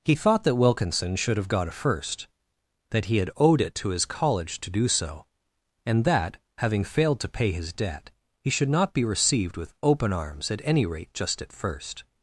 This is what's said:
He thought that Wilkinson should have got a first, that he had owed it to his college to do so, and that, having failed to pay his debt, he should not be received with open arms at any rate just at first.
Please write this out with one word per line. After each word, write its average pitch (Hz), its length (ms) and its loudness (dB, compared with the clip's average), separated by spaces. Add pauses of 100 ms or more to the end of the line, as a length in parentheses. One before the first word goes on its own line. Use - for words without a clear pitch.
He 156 120 4
thought 214 300 4
that 135 100 4
Wilkinson 98 600 2
should 104 220 0
have 98 100 -2
got 95 200 0
a 80 40 -8
first, - 560 -4 (640)
that 107 160 0
he 110 120 0
had 92 200 0
owed 156 240 6
it - 140 -2
to - 140 -4
his 90 160 -2
college 98 560 -2
to 90 100 -10
do 107 160 2
so, 80 380 -2 (600)
and 113 200 2
that, 92 320 0 (220)
having 107 260 0
failed 151 340 0
to 98 100 -6
pay 110 220 -2
his 85 220 -6
debt, 90 360 -6 (320)
he - 80 -2
should 135 200 0
not 175 240 0
be 131 100 0
received 104 540 0
with 85 260 -10
open 143 300 2
arms 76 380 -6
at 107 120 -4
any 151 220 2
rate 82 280 -8
just - 280 -6
at - 100 -12
first. - 540 -8 (180)